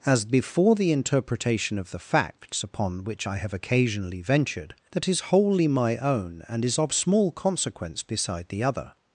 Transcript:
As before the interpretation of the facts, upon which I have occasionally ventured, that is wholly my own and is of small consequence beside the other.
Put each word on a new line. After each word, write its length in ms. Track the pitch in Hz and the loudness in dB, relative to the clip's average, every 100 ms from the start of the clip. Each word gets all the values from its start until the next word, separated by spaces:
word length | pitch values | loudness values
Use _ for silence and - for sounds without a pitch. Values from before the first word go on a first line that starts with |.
As 220 | - 127 | 4 2
before 480 | 107 127 - - 196 | 4 0 2 2 4
the 180 | 214 185 | 4 4
interpretation 840 | 143 123 139 - 120 120 113 - 104 | 2 2 0 0 -2 0 0 0 -4
of 140 | 92 | -6
the 80 | - | -12
facts, 640 | - 160 85 - - - | 0 0 0 -8 -10 -8
upon 400 | 101 - 98 90 | -8 -4 -4 -4
which 240 | 98 107 | -8 -8
I 120 | 104 98 | -6 -4
have 160 | 101 | -4
occasionally 680 | 95 - 127 123 104 92 92 | -8 0 2 2 0 -6 -6
ventured, 540 | 90 143 139 - 78 - _ | 0 2 2 -4 -12 -18 _
that 180 | 180 185 | -4 -2
is 240 | 180 - | -2 4
wholly 380 | 185 208 190 160 | 4 4 4 4
my 260 | 135 117 | 4 2
own 480 | 117 139 123 87 85 - | 0 0 0 -4 -10 -8
and 160 | 117 | -2
is 120 | 123 120 | 0 0
of 140 | 156 | 0
small 400 | - 175 208 196 | 0 2 2 2
consequence 720 | - 190 185 - - 85 73 | 0 -2 -2 -6 -6 -10 -8
beside 460 | - 110 - 85 87 | -6 -6 -4 -6 -6
the 120 | 98 | -2
other. 340 | 127 113 65 _ _ | -2 -2 -10 _ _